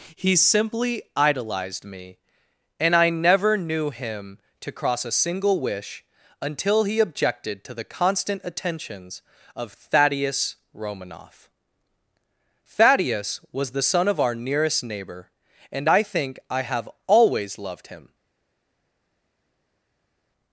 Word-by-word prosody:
He 185 +2 +1
simply 220 +6 +3
idolized 110 -10 0
me 95 -2 -15 0.6
and 165 +1 +4
I 170 0 +6
never 185 +6 +3
knew 160 -5 -3
him 110 -6 -9 0.2
to - - -9
cross 125 0 -3
a 120 - -8
single 190 - +1
wish 100 0 -6 0.4
until 195 +10 0
he 215 +2 -2
objected 120 - -1
to 125 - -13
the 115 - -7
constant 195 - -1
attentions 160 - -8 0.3
of - - -9
Thaddeus 140 -2 +1 0.2
Romanoff. 95 -5 -12 1.2
"Thaddeus 105 0 +3
was 135 -2 -4
the 135 0 -3
son 180 +7 +3
of 205 - 0
our 120 - +1
nearest 145 +6 0
neighbor, 100 -6 -10 0.4
and 140 +3 -1
I 200 +6 +6
think 140 -10 -4
I 130 +1 -1
have 120 -3 -5 0.2
always 205 - +4
loved 95 -4 -10
him. - - -17
140 Hz, 115 wpm, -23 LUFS, -, 1.2 s, I